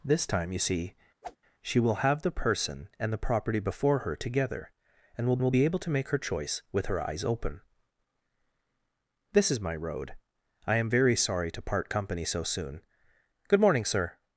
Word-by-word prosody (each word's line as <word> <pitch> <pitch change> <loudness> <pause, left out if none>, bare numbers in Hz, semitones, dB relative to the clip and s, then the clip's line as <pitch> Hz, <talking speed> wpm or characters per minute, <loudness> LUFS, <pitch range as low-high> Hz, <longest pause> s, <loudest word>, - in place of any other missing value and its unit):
This 150 +2 +2
time, 85 0 -2
you 90 - -4
see, 90 -2 0 0.7
she - - +1
will 115 -2 +3
have 140 +3 +1
the 180 - +1
person 75 - -2
and 110 -1 -2
the 110 - -2
property 110 -1 -1
before 140 +8 +1
her - - -5
together, 130 +1 -3 0.5
and 120 +1 -2
will 125 0 +3
will 130 0 +3
be 130 +2 +5
able 180 +4 +1
to 175 - -6
make 135 -2 -1
her 145 - +1
choice 75 - -3
with - - -1
her - - -2
eyes - - -5
open. 115 0 -3 1.7
This 205 -5 +6
is 130 -6 0
my 85 -3 -4
road. 80 -1 -7 0.5
I 110 - +3
am 115 -1 0
very 120 -1 +5
sorry 90 -5 +2
to - - -10
part - - -3
company 95 -5 -3
so - - -1
soon. - - -3 0.7
Good 200 0 +6
morning, 185 - +6
sir! 95 -5 0
115 Hz, 185 wpm, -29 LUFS, 95-135 Hz, 1.7 s, This